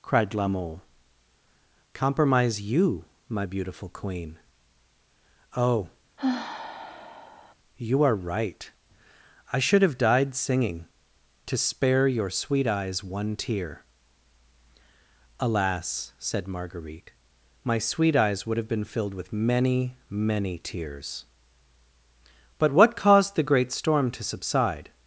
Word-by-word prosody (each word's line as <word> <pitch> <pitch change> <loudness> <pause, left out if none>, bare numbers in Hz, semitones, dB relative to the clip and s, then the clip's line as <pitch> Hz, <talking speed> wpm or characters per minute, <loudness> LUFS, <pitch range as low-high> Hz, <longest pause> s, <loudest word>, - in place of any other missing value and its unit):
cried 110 -3 +1
La 100 -2 0
Mole; 90 -2 -4 1.1
"compromise 130 -5 +2
you, 155 - +1 0.2
my 105 -3 -3
beautiful 95 0 -7
queen? 85 -4 -9 1.2
Oh! 120 -7 +1 1.9
you 130 +4 +2
are 130 -5 +5
right. 95 +1 -5 0.8
I 135 - +1
should 195 +10 +5
have 155 -10 +3
died 130 +3 +4
singing, 120 -11 -1 0.6
to - - -2
spare 130 0 +3
your 110 -8 -1
sweet 135 +6 0
eyes 100 -2 -2
one 100 +3 -5
tear." 100 - -5 1.6
"Alas!" 95 - -1
said 60 +8 -3
Marguerite, 85 -4 -10 0.5
"my 115 -1 0
sweet 160 +8 +2
eyes 105 -7 +3
would 115 0 -2
have 115 -1 -3
been 110 -2 -2
filled 105 -3 -4
with 90 +1 -10
many, 125 +3 +1
many 105 -3 -2
tears." 70 -6 -8 1.3
"But 155 -3 +3
what 220 +9 +8
caused 200 0 +6
the 155 - +3
great 130 -4 +3
storm 145 -5 +1
to 120 - -9
subside?" - - -1
110 Hz, 110 wpm, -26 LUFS, 95-130 Hz, 1.9 s, what